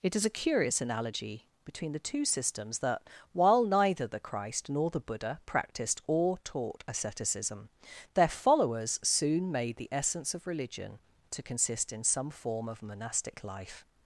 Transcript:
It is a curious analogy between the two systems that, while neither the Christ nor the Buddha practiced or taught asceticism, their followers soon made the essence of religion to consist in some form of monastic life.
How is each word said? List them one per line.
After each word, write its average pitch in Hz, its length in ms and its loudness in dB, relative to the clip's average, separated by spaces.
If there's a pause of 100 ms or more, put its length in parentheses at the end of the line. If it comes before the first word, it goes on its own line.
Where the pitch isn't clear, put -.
It 185 120 2
is 208 100 0
a 220 60 4
curious 240 500 2
analogy 113 640 -4 (180)
between - 280 -6
the 151 80 -4
two 285 260 -2
systems 113 540 -2
that, 123 220 0 (320)
while 202 300 8
neither 196 440 2
the 107 120 -6
Christ - 480 -6
nor 147 220 0
the 156 100 -2
Buddha 113 460 -6
practiced - 640 -2
or 175 360 2
taught - 440 -6
asceticism, 107 840 -4 (460)
their 175 120 8
followers 131 760 4
soon 165 480 2
made 120 260 -2
the - 140 -10
essence 143 420 -2
of 175 140 -8
religion 117 500 -6 (320)
to - 140 -8
consist - 500 -2
in 110 100 -10
some 135 280 0
form 113 360 -4
of 110 140 -10
monastic 104 600 -8
life. 95 420 -12 (200)